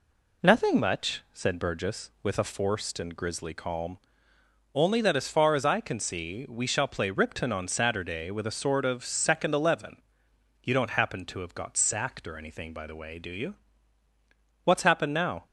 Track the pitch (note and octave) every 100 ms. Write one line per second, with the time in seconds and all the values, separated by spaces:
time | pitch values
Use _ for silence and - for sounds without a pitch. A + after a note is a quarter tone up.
0 | _ _ _ _ F3 A3 G#4+ C4+ G#2 G#2
1 | - - _ - G2+ F2+ F2+ E2 F#2 -
2 | - _ G#2 G#2 G#2 - G2 G#2 - -
3 | F2 E2+ F2 E2 E2 E2 F2+ E2+ E2+ F#2
4 | _ _ _ _ _ _ _ C3 E3+ A3+
5 | G#3+ C#3+ - D#3+ D#3 D3 C#3+ F#3+ - A#2+
6 | - F2 E2 G2+ C#3+ A#2 B2 - C#3 -
7 | G2+ G#2 B3 - C3 F#2+ F2+ - A#2+ G#2+
8 | E2+ E2 E2+ G#2 G#2+ - C#3+ C#3 C3 B2
9 | - - - D#3 D#3+ D3 D#3+ C#3 - -
10 | _ _ _ _ _ _ - C3+ A2+ -
11 | A2+ F#2+ F2+ G2 F2 - E2+ - - A2
12 | B2+ - - D#2 D#2 - D#2+ D#2+ G2 D#2+
13 | D#2 E2+ E2+ F#2 D3+ G#3 _ _ _ _
14 | _ _ _ _ _ _ - F3+ - -
15 | D3 D3+ F3 F2 -